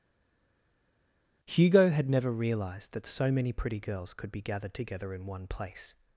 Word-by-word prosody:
Hugo 180 +2 +8
had 150 -3 +1
never 130 -2 +2
realized 110 -5 -3
that - - -8
so 130 0 0
many 125 -2 +1
pretty 115 -4 -5
girls 100 -3 -7
could 105 - -11
be 105 - -8
gathered 100 -1 -7
together 100 -5 -7
in 95 +1 -10
one 95 -1 -10
place. 90 - -10
110 Hz, 155 wpm, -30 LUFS, 95-130 Hz, -, Hugo